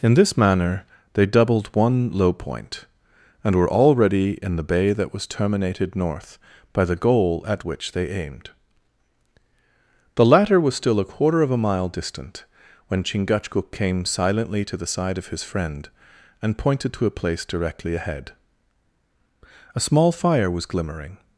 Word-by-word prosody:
In 115 -1 +5
this 195 0 +6
manner 95 -3 +2 0.3
they 100 - +4
doubled 115 +1 +3
one 120 +2 +2
low 90 -2 +2
point, - - -11 0.6
and 100 -4 +2
were 90 -1 +3
already 105 -8 +4
in 95 -3 -4
the 80 -3 -6
bay 95 +4 +3
that 100 -2 -4
was 95 0 -6
terminated 100 -2 -3
north 85 -6 -6 0.3
by 95 - +2
the 90 0 -1
goal 90 -4 +2
at - - -4
which - - -6
they 90 0 -3
aimed. 80 -9 -9 1.6
The 120 - +6
latter 190 - +7
was 135 -5 +1
still 115 -5 +1
a 95 - -1
quarter 155 +10 +1
of 140 -4 +2
a 125 - +1
mile 95 -5 -1
distant, - - -10 0.4
when 95 -1 -2
Chingachgook 105 +2 -2
came 90 -2 -2
silently 100 +3 -1
to - - -7
the 85 - -9
side 95 +2 -3
of 95 - -8
his - - -7
friend 80 -7 -6 0.5
and 110 0 -2
pointed 135 -2 -1
to 120 - -2
a 105 - +1
place 85 -1 -4
directly 85 -1 -5
ahead. 85 - -7 1.4
A - - -3
small 160 +3 +4
fire 170 - +1
was 85 0 -4
glimmering 80 +1 -7
100 Hz, 160 wpm, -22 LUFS, 90-115 Hz, 1.6 s, latter